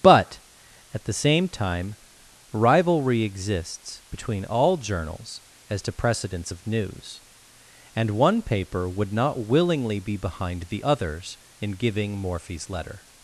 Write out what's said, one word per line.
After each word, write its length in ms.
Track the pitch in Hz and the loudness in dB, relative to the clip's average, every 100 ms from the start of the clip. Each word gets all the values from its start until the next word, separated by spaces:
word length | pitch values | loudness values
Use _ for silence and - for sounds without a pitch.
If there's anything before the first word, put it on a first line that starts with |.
But, 380 | 190 143 87 - - - - - - | 10 10 6 -8 -20 -20 -20 -20 -10
at 120 | 110 | -8
the 80 | - | -4
same 360 | 104 143 160 185 | 2 4 4 2
time, 460 | - 95 87 92 104 - - - - - | -2 -2 -2 -4 -10 -18 -20 -20 -20 -8
rivalry 720 | 107 117 156 175 165 131 117 | 2 6 6 4 2 2 2
exists 800 | 107 98 98 95 80 - - - - | 0 -4 -4 -4 -4 -14 -16 -18 -14
between 360 | - - 101 98 | -10 -6 -6 -2
all 320 | 117 156 180 | 2 2 2
journals 640 | 104 92 78 - 110 - - - - | -2 -4 -4 -10 -14 -18 -20 -20 -8
as 120 | 101 | -6
to 80 | - | -4
precedence 600 | - 120 110 98 87 85 | -2 0 0 -4 -8 -8
of 140 | 90 | -10
news, 580 | 110 113 95 - - - - - - - - - - | -4 -4 -4 -8 -18 -20 -20 -20 -20 -20 -20 -20 -8
and 160 | 110 113 | -2 0
one 300 | 104 156 226 | 4 4 4
paper 480 | - 104 92 95 90 | 0 -2 0 -2 -2
would 220 | 92 98 | -2 -2
not 360 | 107 139 131 107 | 0 0 -2 2
willingly 520 | 139 175 156 117 101 | 2 4 0 -2 -4
be 180 | 95 101 | -4 -4
behind 500 | 95 - 90 90 85 | -6 -4 -6 -6 -6
the 160 | 104 | -4
others 540 | 139 147 85 78 - - - - | 0 0 -2 -6 -12 -18 -20 -8
in 100 | 104 | -8
giving 460 | 95 117 104 101 101 | -2 -2 -2 -4 -4
Morphy's 500 | 95 87 - 85 - | -4 -6 -8 -12 -8
letter. 360 | 90 - - - - | -8 -8 -14 -20 -20